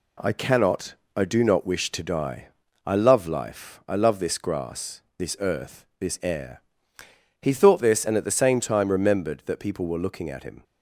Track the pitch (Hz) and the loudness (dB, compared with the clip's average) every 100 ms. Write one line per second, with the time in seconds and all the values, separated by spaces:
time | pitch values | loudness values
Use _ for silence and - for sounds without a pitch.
0 | _ - - 104 - 127 98 - - - | _ -6 -6 -4 0 4 4 0 -8 -20
1 | _ - 92 117 117 92 95 90 - - | _ -4 0 2 4 2 2 -4 -4 -8
2 | 82 82 71 62 - _ _ _ - 98 | -6 -4 -4 -8 -16 _ _ _ -2 2
3 | 117 127 85 76 57 - - - - 95 | 6 4 2 -6 -6 -14 -20 -20 -6 2
4 | 113 101 85 - - 76 60 62 - - | 2 2 -4 -4 -4 -6 -6 -12 -14 -16
5 | _ - 87 - 98 76 65 - _ _ | _ -10 -8 -4 -4 -4 -8 -18 _ _
6 | 92 - 90 80 64 62 _ _ _ - | -8 -4 -6 -6 -8 -16 _ _ _ -20
7 | - _ _ _ 135 135 202 180 117 107 | -20 _ _ _ -4 6 6 8 2 2
8 | - 110 101 - 131 127 - 107 98 95 | 2 -2 0 2 2 2 0 0 2 2
9 | 101 101 78 69 - 82 104 98 85 85 | 2 2 -2 -8 -8 -6 -6 -6 -6 -4
10 | 90 - 82 67 57 53 _ _ | -6 -6 -10 -10 -14 -18 _ _